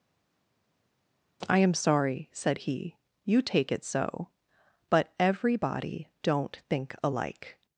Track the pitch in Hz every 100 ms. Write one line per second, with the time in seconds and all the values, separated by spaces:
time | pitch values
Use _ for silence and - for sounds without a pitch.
0 | _ _ _ _ _ _ _ _ _ _
1 | _ _ _ _ - 190 190 170 - 147
2 | 139 131 160 - 156 139 - 135 170 _
3 | _ _ - 233 254 170 135 - - 139
4 | - - 175 _ _ _ _ _ _ 165
5 | - - 185 196 240 240 - 131 - -
6 | 151 _ - 143 139 - _ 143 131 -
7 | 147 127 76 - - - _